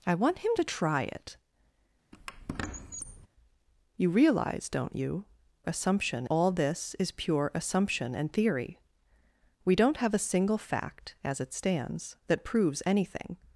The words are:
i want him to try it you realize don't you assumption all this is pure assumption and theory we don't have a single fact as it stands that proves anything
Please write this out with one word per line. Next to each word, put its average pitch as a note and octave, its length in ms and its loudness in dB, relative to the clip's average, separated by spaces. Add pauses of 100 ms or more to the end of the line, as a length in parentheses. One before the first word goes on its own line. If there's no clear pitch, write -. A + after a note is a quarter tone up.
i F3 100 2
want B3+ 240 2
him A4 160 0
to F#4 100 2
try D3+ 380 0
it - 340 -10 (2500)
you F3+ 120 2
realize A#3 600 2
don't C3+ 260 -4
you C#3 300 -4 (400)
assumption E3 600 -2
all E3+ 240 4
this E3 460 -2
is F#3 140 -2
pure D3 420 0
assumption E3 600 -2
and D3+ 180 -2
theory G3+ 480 0 (840)
we F#3 120 6
don't B3+ 220 6
have A3 160 2
a - 140 0
single G3 300 2
fact - 680 -8
as C#3 160 -4
it B2+ 140 -6
stands - 720 -4
that - 180 2
proves F3 400 2
anything F#3 540 -2 (180)